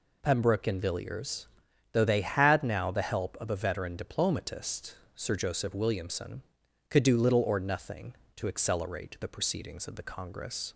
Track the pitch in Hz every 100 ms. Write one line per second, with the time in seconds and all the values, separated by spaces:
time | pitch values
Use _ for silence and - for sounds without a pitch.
0 | _ _ 147 127 117 107 - 95 95 90
1 | - 90 135 - - _ _ _ _ 117
2 | 110 104 98 - 143 151 131 101 92 98
3 | - 104 92 - 110 101 101 92 90 85
4 | 87 - 185 127 - - - - - -
5 | _ - - 101 92 85 98 98 113 101
6 | 85 - 95 120 - _ _ _ _ 147
7 | 131 120 120 123 110 101 95 92 - -
8 | 117 - _ - 101 - - 90 85 85
9 | - - - - - 92 - 78 - -
10 | - - 90 - 113 - -